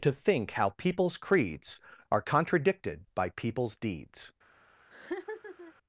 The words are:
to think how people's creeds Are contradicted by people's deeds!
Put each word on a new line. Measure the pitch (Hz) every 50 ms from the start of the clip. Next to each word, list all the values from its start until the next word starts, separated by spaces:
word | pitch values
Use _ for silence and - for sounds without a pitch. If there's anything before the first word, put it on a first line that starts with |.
to | - 147
think | 131 - - - 190 131 101 -
how | - 113 107 101
people's | - - - 185 180 180 185 175 175
creeds | - - - 196 180 117 87 76 73 - - - - _ - - - _ _
Are | - 107 -
contradicted | - - 147 165 - - 170 135 190 190 - - 98 76 78 - _ _
by | - 92 90
people's | - - - 117 110 131 123 110 -
deeds! | _ - 107 90 73 60 _ - - - - _ _ _ _ _ _ _ _ _ _ _ _ - - - - 349 392 - - 440 440 - 403 359 - 349 330 _ _ _